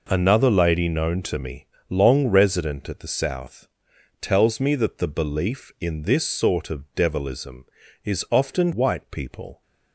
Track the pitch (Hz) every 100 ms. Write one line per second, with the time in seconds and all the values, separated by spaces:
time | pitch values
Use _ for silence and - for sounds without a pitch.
0 | - 92 92 110 131 98 87 85 85 80
1 | 82 90 - 71 65 67 _ _ _ 92
2 | 107 143 131 95 101 90 76 71 - 73
3 | - - 78 65 65 - _ _ _ _
4 | _ _ - 98 113 - 135 143 113 _
5 | 85 78 76 76 87 78 - _ 85 78
6 | 76 147 - - 110 90 - 73 69 -
7 | 85 76 69 65 67 64 - _ - _
8 | - 95 - 120 135 - 175 107 127 85
9 | _ - 65 - 92 - _ _ _